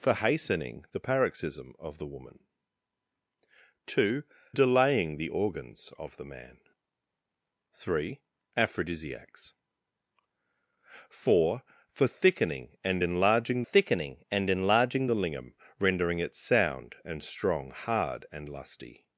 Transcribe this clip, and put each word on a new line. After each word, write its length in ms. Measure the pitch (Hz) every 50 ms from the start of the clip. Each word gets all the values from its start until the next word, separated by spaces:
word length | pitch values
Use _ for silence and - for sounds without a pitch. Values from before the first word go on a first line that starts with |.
For 140 | - 131 110
hastening 680 | - 107 113 147 156 - - 101 82 71 62 57 73 - _ -
the 60 | -
paroxysm 760 | - 123 131 135 127 90 - - - 76 64 69 64 65 -
of 220 | _ 76 78 76 -
the 80 | -
woman. 320 | 71 69 65 62 60 - - _ _ _ _ _ _ _ _ _ _ _ _ _ _ _ _ _ _ _ _ _ _ _ - - _ _ _ _
Two. 380 | - - - 113 101 120 143 - _ _ _ _ _
Delaying 680 | - 131 135 127 123 127 131 143 143 113 87 78 76 73
the 100 | 82 -
organs 640 | - 85 101 104 82 78 64 60 52 - - - -
of 200 | - 78 71 -
the 80 | - 71
man. 340 | 69 69 64 62 62 60 _ _ _ _ _ _ _ _ _ _ _ _ _ _ _ _ _ _ _ _ _ _ _
Three. 500 | _ - - - 87 76 78 98 131 - _ _ _ _ _ _ _
Aphrodisiacs. 1000 | 120 113 - - - 82 85 87 78 78 71 64 53 50 _ - - - - _ _ _ _ _ _ _ _ _ _ _ _ _ _ _ _ _ _ _ _ _ _ _ _ _ _ _ - - - - _
Four. 540 | - - - - 107 87 80 82 104 127 _ _ - _ _ _
For 160 | _ - 139 120
thickening 680 | - - - 185 185 - - 85 73 65 62 - _ _
and 220 | - 98 95 90
enlarging 640 | 87 85 87 90 95 101 110 120 117 - 123 123
thickening 640 | 120 - - 202 196 - 117 87 76 69 64 - - _
and 200 | 104 101 98 92
enlarging 580 | 95 92 95 98 104 117 123 123 - 135 135
the 80 | 120 117
lingam, 400 | 107 92 82 73 65 64 60 _ _ - - -
rendering 420 | _ 98 95 95 87 90 85 85 85
it 180 | 82 - -
sound 580 | - - - 123 113 95 78 69 64 58 58 - - _
and 180 | 82 82 76
strong, 500 | - - - - - 95 85 73 67 65
hard 540 | 65 - - - 117 110 87 69 64 58 - -
and 160 | - 76 73
lusty. 600 | 71 71 69 65 - - - 67 60 57 - _ _ _